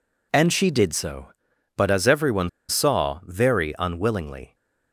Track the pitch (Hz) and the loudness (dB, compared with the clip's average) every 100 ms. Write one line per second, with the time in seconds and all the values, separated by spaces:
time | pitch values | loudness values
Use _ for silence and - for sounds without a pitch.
0 | _ _ _ 139 165 - 190 127 95 - | _ _ _ 2 4 2 0 2 0 0
1 | 82 69 69 _ _ _ _ - 98 98 | -8 -10 -16 _ _ _ _ -2 0 2
2 | 110 147 151 101 87 _ - - 147 110 | 2 2 2 0 -2 _ -6 0 2 2
3 | 71 73 - 90 127 110 78 71 87 85 | 0 -4 -12 0 2 2 -2 -4 -6 -2
4 | 110 104 76 69 62 _ _ _ _ | -2 -2 -6 -12 -16 _ _ _ _